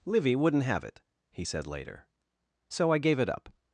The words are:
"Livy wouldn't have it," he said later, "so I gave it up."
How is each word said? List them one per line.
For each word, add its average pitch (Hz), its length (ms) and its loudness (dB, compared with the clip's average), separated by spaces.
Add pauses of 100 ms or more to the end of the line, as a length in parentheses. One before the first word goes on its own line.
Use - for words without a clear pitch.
"Livy 170 320 2
wouldn't 143 280 2
have 120 200 -2
it," - 180 -14 (280)
he 90 160 -10
said 78 240 -6
later, 71 400 -12 (640)
"so 165 200 0
I 156 100 4
gave 147 200 2
it 113 80 2
up." - 220 -6 (240)